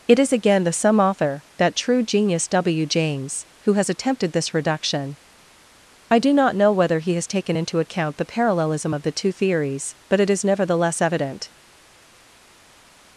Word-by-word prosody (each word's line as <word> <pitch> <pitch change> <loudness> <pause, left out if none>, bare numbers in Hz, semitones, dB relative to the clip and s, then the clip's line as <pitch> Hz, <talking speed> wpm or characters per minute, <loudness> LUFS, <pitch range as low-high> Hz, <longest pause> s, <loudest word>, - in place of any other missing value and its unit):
It 240 +2 +7
is 275 -1 +3
again 205 -5 +3
the 170 -1 -1
some 210 +5 +3
author, 155 -7 0
that 175 -3 +2
true 245 0 +1
genius, 205 -6 +1
W. 175 -4 0
James, 145 -3 -2 0.2
who 210 - +2
has 200 -1 0
attempted 195 -1 -2
this 165 -2 -2
reduction. 155 -3 -2 0.9
I 230 0 +6
do 275 +3 +3
not 265 -7 +4
know 205 +1 +4
whether 170 -4 +2
he 175 +2 -2
has 170 -1 -3
taken 185 -4 -3
into 165 +1 -2
account 160 -2 -3
the 170 - -3
parallelism 165 -7 -1
of 145 -1 -5
the 155 - -2
two 190 +6 -2
theories, 155 -8 -2
but 195 0 +2
it 200 0 +3
is 200 -1 0
nevertheless 180 -4 +1
evident. 165 -5 -3
175 Hz, 170 wpm, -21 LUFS, 160-205 Hz, 0.9 s, It